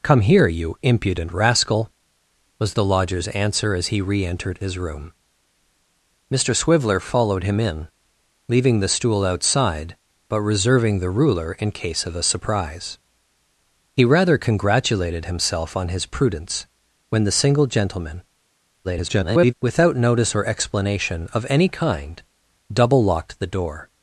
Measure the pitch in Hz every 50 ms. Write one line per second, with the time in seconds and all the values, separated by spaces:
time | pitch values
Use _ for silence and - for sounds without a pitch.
0 | - - 147 123 98 110 180 202 143 87 82 82 82 82 - _ - 139 120 110
1 | - 101 90 85 82 82 85 90 107 117 120 - - - 113 107 113 - _ _
2 | _ _ _ _ _ _ _ _ _ _ _ _ 110 98 - 117 101 98 95 92
3 | 92 90 92 87 85 101 - 101 101 107 - - - 107 98 90 90 - 110 101
4 | 95 95 101 101 95 87 90 87 - 95 85 - 98 95 90 92 90 82 73 76
5 | 73 85 _ _ _ _ _ _ _ _ _ _ _ _ _ _ _ _ _ _
6 | _ _ _ _ _ _ 135 131 - - 117 - - - 165 160 127 107 98 92
7 | - - - 127 117 104 98 92 87 101 101 104 117 101 78 78 80 - _ _
8 | _ _ _ _ _ _ _ _ _ - 120 127 127 135 117 107 98 92 - -
9 | - 120 107 101 98 92 92 82 - - - 143 131 101 80 76 80 87 - _
10 | _ _ _ _ _ _ 110 107 104 104 107 101 92 120 131 127 113 110 101 95
11 | 90 90 92 113 156 147 101 85 80 82 82 - 107 107 - - - 87 82 -
12 | - 87 82 85 82 - - 90 - - 107 101 87 73 76 85 - - - _
13 | _ _ _ _ _ _ _ _ _ _ _ _ _ _ _ _ _ _ _ -
14 | 123 120 143 175 190 180 151 - - 123 110 95 - 101 104 131 - - 117 98
15 | 87 85 85 82 80 - 87 85 - - - 82 82 - - 95 92 85 92 90
16 | - - - - 143 120 82 76 80 - - - - _ _ _ _ _ _ _
17 | _ _ - 110 107 101 - - - 143 143 147 147 123 - 113 101 95 - 92
18 | 85 78 80 87 - _ _ _ _ _ _ _ _ _ _ _ _ 92 90 82
19 | 85 - - 104 92 82 107 127 127 123 120 _ - 120 - - 165 175 135 127
20 | 120 120 120 117 113 - - 104 98 107 110 - - - - 104 98 101 101 98
21 | - - 92 82 82 - - 113 113 - 135 147 185 185 - - 170 151 101 71
22 | 69 73 82 - _ _ _ _ _ _ _ _ _ _ 101 123 120 120 139 131
23 | 110 98 87 80 - - - _ 98 87 - 95 87 80 76 78 - _ _ _